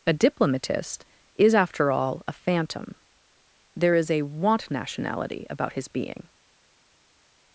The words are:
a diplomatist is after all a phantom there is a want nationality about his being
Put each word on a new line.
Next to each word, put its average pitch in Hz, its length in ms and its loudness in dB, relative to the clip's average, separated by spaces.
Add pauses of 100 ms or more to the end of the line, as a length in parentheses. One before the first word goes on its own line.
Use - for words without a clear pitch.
a 165 60 2
diplomatist - 920 0 (300)
is 220 180 6
after 175 380 2
all 131 360 -2
a 160 60 -6
phantom - 640 -4 (800)
there 175 200 4
is 165 160 2
a 156 120 2
want 160 500 -2
nationality - 800 -6
about - 240 -6
his 135 160 -8
being - 400 -8 (1300)